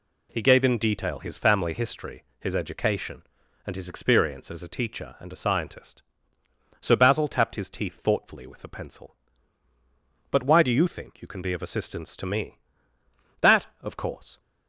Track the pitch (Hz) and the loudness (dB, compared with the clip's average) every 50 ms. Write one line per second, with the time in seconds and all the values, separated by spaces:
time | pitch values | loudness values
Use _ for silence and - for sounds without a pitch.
0 | _ _ _ _ _ _ - 117 104 131 127 131 123 127 123 110 - 110 107 - | _ _ _ _ _ _ -6 0 4 6 6 6 6 2 2 2 0 0 0 0
1 | - 85 73 62 78 - - - - 113 107 98 90 85 80 - 120 - - - | -2 -6 -6 -6 -8 -10 -10 0 2 4 4 4 2 -2 -2 -4 -6 -6 -6 -10
2 | - 69 62 64 _ _ _ _ - 98 90 92 82 - - - - 110 104 95 | -10 -12 -12 -14 _ _ _ _ -6 -2 -2 -2 -2 -4 -8 -2 -2 -2 -2 -2
3 | - - 82 76 _ _ _ _ _ _ _ _ _ 104 90 95 87 90 - - | -4 -10 -12 -14 _ _ _ _ _ _ _ _ _ -8 -8 -6 -8 -8 -10 -4
4 | - - 123 107 85 76 67 67 - - 87 80 85 85 - - 120 110 - - | 0 4 4 4 4 2 -4 -8 -10 -10 -10 -10 -10 -10 -6 -6 -6 -6 -6 -10
5 | 82 64 - - - 92 - - - 107 98 90 80 71 - - - - - - | -10 -12 -12 -14 -14 -12 -12 -4 -2 0 0 0 -2 -6 -12 -18 -18 -20 -20 -20
6 | _ _ _ _ _ _ _ _ _ _ _ _ _ _ _ _ - - 120 104 | _ _ _ _ _ _ _ _ _ _ _ _ _ _ _ _ 2 2 6 6
7 | 127 127 139 147 151 143 - - 117 - - 110 98 - - - 107 92 - - | 8 6 6 4 0 0 2 0 0 0 0 -8 -6 -6 -6 -6 -6 -6 -6 -2
8 | _ 110 107 - _ - - 78 76 64 - - - - - - 85 76 - - | _ 0 0 0 _ -12 -16 -14 -14 -16 -16 -16 -16 -14 -12 -12 -10 -10 -12 -14
9 | - - _ _ _ _ _ _ _ _ _ _ _ _ _ _ _ _ _ _ | -14 -18 _ _ _ _ _ _ _ _ _ _ _ _ _ _ _ _ _ _
10 | _ _ _ _ _ _ - 139 131 135 156 170 160 127 120 123 175 175 - - | _ _ _ _ _ _ 0 0 4 6 6 6 6 6 4 4 4 2 0 -8
11 | 73 - _ - - - - 95 87 92 90 85 90 - - - - - - 87 | -12 -12 _ -16 -16 -10 -10 -6 -4 -4 -4 -2 -4 -2 -2 -2 -4 -2 -6 -6
12 | 80 - - - - 92 98 110 90 - - _ _ _ _ _ _ _ _ _ | -8 -8 -8 -6 -4 -2 -2 -2 -4 -6 -10 _ _ _ _ _ _ _ _ _
13 | _ _ _ _ _ _ _ _ - 185 220 202 - - _ _ - 107 - - | _ _ _ _ _ _ _ _ 4 4 4 4 0 -6 _ _ -10 -10 -8 -4
14 | - 90 - - - - - _ _ _ _ _ _ | -6 -6 -6 -6 -16 -20 -20 _ _ _ _ _ _